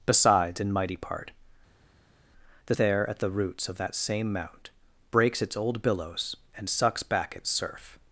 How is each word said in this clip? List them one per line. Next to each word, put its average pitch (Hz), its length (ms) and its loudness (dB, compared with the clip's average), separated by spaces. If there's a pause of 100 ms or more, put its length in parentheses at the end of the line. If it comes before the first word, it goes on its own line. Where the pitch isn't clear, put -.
Besides, 95 540 4
in 101 120 0
mighty 95 260 -2
part, - 340 -10 (1400)
The 117 80 2
there 104 380 4
at 110 100 -8
the 104 100 0
roots 95 400 -2
of 90 80 -10
that 92 180 -4
same 107 380 -2
mount - 380 -8 (400)
Breaks 117 300 4
its - 140 -4
old 110 260 -2
billows 87 540 -2 (200)
and 98 140 -8
sucks - 340 0
back - 320 -2
its - 140 -8
surf. - 500 -6 (120)